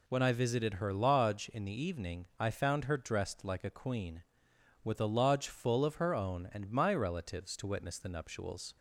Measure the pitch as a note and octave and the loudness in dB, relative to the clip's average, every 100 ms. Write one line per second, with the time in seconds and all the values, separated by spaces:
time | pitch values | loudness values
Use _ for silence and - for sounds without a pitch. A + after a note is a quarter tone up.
0 | _ B2+ B2+ A#2+ B2+ A#2+ A2+ F#2+ G#2 G2 | _ 4 4 4 2 2 0 0 0 2
1 | B2 C#3+ A2 G#2 - A2+ G2 G#2+ E3+ D#3+ | 6 6 4 2 -6 -6 -4 -4 -4 -4
2 | F2 F2 - _ A2+ - C#3 C#3+ C3 D3 | -4 -6 -10 _ -2 2 2 2 0 -2
3 | - G#2+ F#2+ - G2 F#2 G2+ - C3+ A#2+ | 0 0 0 -4 -6 -4 -6 -6 -4 -4
4 | F2+ E2 - _ _ _ _ _ A2 G#2+ | -4 -10 -16 _ _ _ _ _ -6 0
5 | G#2+ A2 C3+ C#3+ - - B2 A#2+ D3 - | 2 4 4 4 0 -4 0 2 2 0
6 | E3+ C#3+ F#2+ F2+ F#2 G#2 G2 A#2+ F3+ F#3 | -2 0 -2 -4 -6 -8 -4 0 2 2
7 | F#2+ E2+ - F2 F#2 - G2+ G2 F2 - | 0 -2 -6 -8 -8 -8 -4 -4 -4 -8
8 | F#2+ E2+ - - F2+ F2+ - - | -8 -8 -8 -8 -8 -8 -12 -14